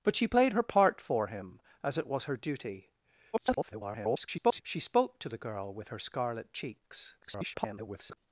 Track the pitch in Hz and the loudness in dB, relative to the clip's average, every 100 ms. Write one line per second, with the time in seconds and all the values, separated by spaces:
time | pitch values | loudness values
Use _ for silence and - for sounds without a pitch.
0 | - - 226 240 254 202 233 202 190 - | 2 2 4 6 6 4 4 8 8 6
1 | - 123 101 104 95 - _ _ 139 143 | 0 0 0 -4 -10 -16 _ _ -2 -2
2 | 156 131 - 131 156 139 113 95 _ _ | -2 -4 -2 -4 -2 -4 -6 -8 _ _
3 | _ _ _ 226 - - - 110 104 110 | _ _ _ 0 2 0 -2 -6 -6 -2
4 | 104 135 - - 233 - - 165 - 240 | 0 0 -2 2 2 2 -4 -4 2 2
5 | 254 _ 127 113 117 104 98 101 104 110 | 2 _ -8 -6 -6 -4 -6 -8 -10 -6
6 | - 135 123 113 - - 135 - _ - | -4 -2 -2 -4 -8 -8 -8 -10 _ -12
7 | - - - 101 87 - 110 104 110 98 | -12 -14 -10 -6 -6 -4 -6 -6 -8 -8
8 | - - _ | -10 -14 _